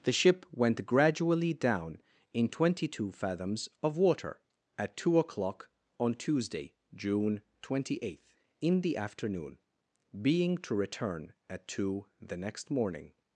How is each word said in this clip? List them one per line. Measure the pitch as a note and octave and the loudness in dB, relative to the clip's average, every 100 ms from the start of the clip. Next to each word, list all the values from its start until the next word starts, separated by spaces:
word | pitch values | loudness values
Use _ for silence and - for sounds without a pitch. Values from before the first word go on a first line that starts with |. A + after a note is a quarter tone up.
The | - | 0
ship | A#2+ F#3 F3+ - | 4 4 4 -4
went | A#2+ A#2 A2+ | 2 2 2
gradually | G2+ B2 D#3 D#3 E3+ E3 E3+ | 2 6 6 4 2 2 0
down | D3+ B2+ G2 E2 D#2+ _ _ _ | 0 2 2 -2 -12 _ _ _
in | A#2 A#2 | 0 0
twenty | - E3 F3 D#3 | 2 2 2 -4
two | - G2+ | -4 -6
fathoms | - G2 F2+ F#2 A2 - _ | -4 -4 -4 -4 -6 -8 _
of | D#3 D#3 | -2 2
water | F#3+ D3+ D#2 - _ _ _ | 2 2 -4 -12 _ _ _
at | - G#2 - | -6 -6 -2
two | E3+ E3 | 2 4
o'clock | D#3+ - F#2+ - - _ _ - | 2 -2 -4 -6 -20 _ _ -2
on | A#2+ | -2
Tuesday, | A#2+ - D3 A2 E2 C#2+ _ _ | 0 -2 -2 -2 -6 -8 _ _
June | - G2+ G2+ G#2+ G#2 _ _ | -6 -2 0 0 -2 _ _
twenty | - C3+ C#3 | -4 -4 -2
eighth, | C#3+ A2 D#2 _ _ _ _ | -4 -6 -10 _ _ _ _
in | D#3+ F#3 | 2 2
the | F3 C#3+ | 2 -2
afternoon, | G#2 - A2+ F#2 C#2+ C2+ _ _ _ _ _ G2 | -4 -4 -4 -4 -8 -14 _ _ _ _ _ -2
being | A2+ E3+ F3 F3+ | 0 2 2 -2
to | - | -2
return | G#2+ G2 - A2+ E2+ C#2+ _ - | -2 -2 -2 -4 -4 -10 _ -14
at | F#2 - | -14 -10
two | - G2 G2 G2+ _ | -4 -2 -2 -8 _
the | - F2+ | -12 -6
next | G2 - - | -6 -8 -4
morning. | C#3 G#2 D#2 D#2 _ _ | 0 0 -4 -14 _ _